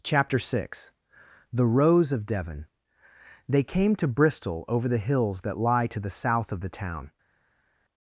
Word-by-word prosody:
CHAPTER 140 -4 +2
six 105 - -4 0.6
THE 125 0 +3
ROSE 150 +6 +5
OF 120 -7 -2
DEVON 85 -9 -6 0.8
They 140 +2 +3
came 190 - +1
to 170 - 0
Bristol 130 - +1
over 120 +2 0
the 120 -1 +1
hills 110 -5 -1
that 95 - -6
lie 120 +1 +2
to 110 - -7
the 100 0 -6
south 115 +3 0
of 100 -5 -6
the 95 0 -7
town. 85 -8 -9
120 Hz, 155 wpm, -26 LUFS, 100-140 Hz, 0.8 s, ROSE